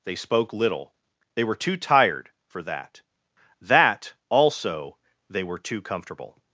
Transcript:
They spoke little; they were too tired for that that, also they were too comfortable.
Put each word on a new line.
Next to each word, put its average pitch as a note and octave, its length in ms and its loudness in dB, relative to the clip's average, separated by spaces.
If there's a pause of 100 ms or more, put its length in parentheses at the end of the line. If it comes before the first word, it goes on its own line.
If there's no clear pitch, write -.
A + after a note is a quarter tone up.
They F#2 120 -8
spoke A2+ 360 -2
little; G#2 420 -4 (420)
they A#2 80 0
were A2 120 -2
too F#3 220 -6
tired A#2 540 2 (160)
for F2 140 -12
that D#2 400 -12 (580)
that, B2 540 2 (160)
also F#2 680 0 (340)
they F#2+ 140 -4
were F2 160 -8
too G#2+ 220 -8
comfortable. - 560 -12 (160)